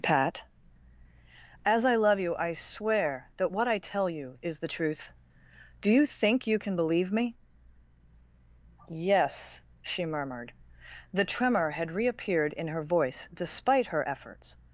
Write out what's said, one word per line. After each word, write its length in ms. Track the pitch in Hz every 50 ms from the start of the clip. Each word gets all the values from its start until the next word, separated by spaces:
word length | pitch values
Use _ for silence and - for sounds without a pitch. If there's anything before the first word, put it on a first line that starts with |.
| -
"Pat, 400 | - 160 135 135 160 - - - - _ - - - - - - - - - - - - - - - - - - - - - -
as 220 | 208 220 233 233
I 100 | 262 240
love 240 | 226 214 208 208 196
you 160 | 185 170 160
I 180 | - 165 170 165
swear 760 | - - - - - 214 220 220 208 175 147 139 127 - - -
that 140 | - 185 160
what 160 | 180 202 240
I 100 | 247 226
tell 320 | 202 - - - 202 196 180
you 300 | 165 151 139 127 135 -
is 160 | - 175 156
the 100 | - -
truth. 460 | 160 - - 165 151 156 - - - - - - - _ - - - - - - - - -
Do 120 | - 202
you 160 | 220 269 302
think 400 | - - - - 208 233 254 -
you 100 | 220 220
can 180 | 208 - 208 190
believe 360 | 170 165 156 165 170 185 185
me?" 260 | 202 220 240 240 233 - - _ - - - - - - - _ - - - - - - - - - - - - - - - - - - - -
"Yes," 720 | 165 160 170 190 202 185 151 139 - - - - - - - - - - -
she 220 | - - - 175
murmured. 460 | 160 156 147 139 135 127 120 120 120 - - - - - - - - - - - - -
The 120 | 190 196
tremor 440 | - - - 247 254 240 190 165 151
had 220 | 147 160 165 160
reappeared 600 | 165 196 233 247 240 - - - 180 160 151 151 -
in 140 | - 165 156
her 120 | 156 165
voice 480 | 151 151 175 170 143 127 127 - - -
despite 540 | - - 180 165 - - - 247 269 269 233
her 180 | - 170 151 -
efforts. 480 | - 139 - - - - - - - - - - -